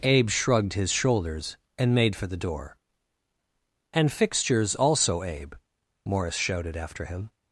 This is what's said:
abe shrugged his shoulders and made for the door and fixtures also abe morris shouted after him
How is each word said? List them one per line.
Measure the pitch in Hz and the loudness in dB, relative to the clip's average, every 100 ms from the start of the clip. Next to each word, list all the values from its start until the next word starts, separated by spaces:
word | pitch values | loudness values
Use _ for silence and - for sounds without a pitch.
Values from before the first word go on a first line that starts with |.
abe | 135 135 113 | 4 4 4
shrugged | - - 117 101 | 0 2 2 2
his | 101 95 | 0 -2
shoulders | - 131 113 82 78 76 - _ - | 0 2 2 0 -6 -8 -14 _ 0
and | 123 | 2
made | 123 113 | 4 4
for | 92 92 | 0 -6
the | 90 | -4
door | 90 76 71 - _ _ _ _ _ _ _ _ _ _ _ | -4 -6 -10 -18 _ _ _ _ _ _ _ _ _ _ _
and | 160 151 | 0 2
fixtures | - 220 - - 120 104 - | 2 -2 0 0 2 2 2
also | 139 156 - 85 | 2 2 0 -2
abe | 90 76 71 - _ _ _ _ | -4 -8 -12 -16 _ _ _ _
morris | - 98 87 - | -4 -2 -2 -4
shouted | - 92 85 82 | -4 -4 -4 -8
after | 80 - 85 | -10 -10 -10
him | 90 110 _ _ | -8 -10 _ _